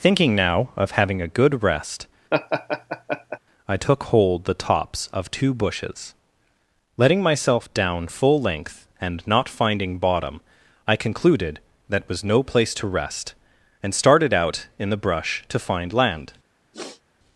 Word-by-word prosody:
Thinking 175 - +5
now 95 +4 +2
of 100 -1 -2
having 100 -2 +2
a 85 - -4
good 135 - +3
rest, 95 - -2 1.6
I 95 - 0
took 135 +9 +1
hold 90 -6 +3
the - - -3
tops - - -1
of - - -6
two 135 -1 0
bushes; 105 -7 -5 0.8
letting 165 +11 +5
myself 135 -7 +2
down 85 -5 -1
full 135 - +2
length 90 - -5 0.2
and 85 -2 -5
not 110 +5 +2
finding 100 -5 -1
bottom 90 -3 -1 0.4
I 110 - +4
concluded 110 - +1 0.3
that - - -2
was 90 +3 -5
no 110 +6 +3
place 115 -3 +1
to 105 - -4
rest 95 - -5 0.5
and - - -3
started - - +6
out - - 0
in 100 - -4
the 110 -2 -3
brush - - -2
to - - -2
find 90 0 -4
land. 110 - 0
105 Hz, 140 wpm, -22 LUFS, 90-125 Hz, 1.6 s, started